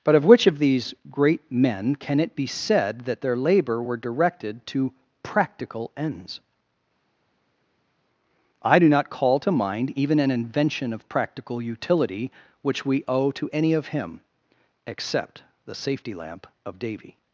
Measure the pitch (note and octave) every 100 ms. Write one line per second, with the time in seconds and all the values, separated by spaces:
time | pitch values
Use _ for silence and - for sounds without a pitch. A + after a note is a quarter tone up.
0 | - D3+ D#3 A#3 G3+ D3 D3 C3 - -
1 | C#3+ C#3 C#3+ E3 _ B2 C3 G2 A2 C#3
2 | - C#3+ E3 - C3 - - G#3 G2+ A#2
3 | B2 A2+ C3+ A#2+ C#3+ G3 B2+ A#2 A#2+ A#2+
4 | A#2 A#2+ E3+ - G#2+ A2+ - C#3 C3 _
5 | _ _ - G#3+ E3+ - B2+ A2+ A#2 -
6 | D#3 G#2 - - _ _ _ _ _ _
7 | _ _ _ _ _ _ _ _ _ _
8 | _ _ _ _ _ _ A2 D#3+ E3 C#3+
9 | - - C3 C#3 G3+ D3+ G2 G#2 C3+ -
10 | C#3+ D3+ C3+ B2 A#2 C#3+ D3+ - B2+ A2
11 | _ C#3 A2+ - - A#2+ A#2 A2+ - F3
12 | A#2 G2 B2+ - _ _ C#3 B2+ C3+ C3+
13 | - C3 C#3 - D3 D3+ D#3+ D#3+ C#3+ D3+
14 | F2+ D#2+ _ _ _ _ _ _ - A2
15 | - C#3 - - _ _ - A2 - C3+
16 | - F#2 E2 E2+ - _ G#2 F#2 A#2 G#2+
17 | - _ _